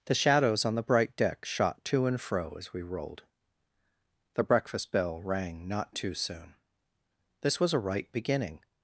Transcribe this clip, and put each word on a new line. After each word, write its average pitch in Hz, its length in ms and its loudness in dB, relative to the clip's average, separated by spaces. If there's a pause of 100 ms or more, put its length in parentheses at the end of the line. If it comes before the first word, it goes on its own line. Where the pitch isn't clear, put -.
The 139 100 2
shadows 139 500 4
on 110 80 2
the 113 100 -2
bright 117 320 4
deck - 300 0
shot - 400 -2
to 127 220 2
and 127 120 0
fro 82 380 -4
as 87 160 -14
we 92 80 -6
rolled. 82 420 -8 (1120)
The 117 80 2
breakfast - 480 0
bell 87 280 0
rang 92 480 -6
not 104 260 -4
too 92 200 -6
soon. 82 400 -10 (880)
This 143 180 0
was 170 140 2
a 135 60 2
right 98 320 -2
beginning. 117 500 -2 (220)